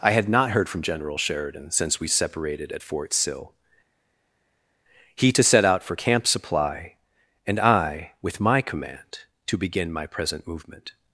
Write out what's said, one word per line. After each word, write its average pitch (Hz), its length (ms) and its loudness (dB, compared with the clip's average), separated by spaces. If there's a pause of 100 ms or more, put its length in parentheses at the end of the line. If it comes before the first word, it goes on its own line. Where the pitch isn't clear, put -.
I 104 80 6
had 107 160 2
not 120 240 2
heard 98 160 2
from 87 140 -6
General 76 380 -4
Sheridan 73 500 -6
since 80 300 -2
we - 80 -6
separated 76 640 -2
at 73 120 -10
Fort 76 320 -6
Sill; - 400 -4 (1600)
he 127 160 6
to 131 100 4
set 113 220 8
out 92 180 4
for - 140 -6
Camp 120 320 0
Supply, 78 680 -2 (500)
and 101 120 0
I 82 640 2
with - 180 -6
my 117 220 4
command 67 600 -10 (260)
to - 100 -2
begin 87 340 -2
my 80 160 -6
present 78 400 -6
movement. - 460 -12 (220)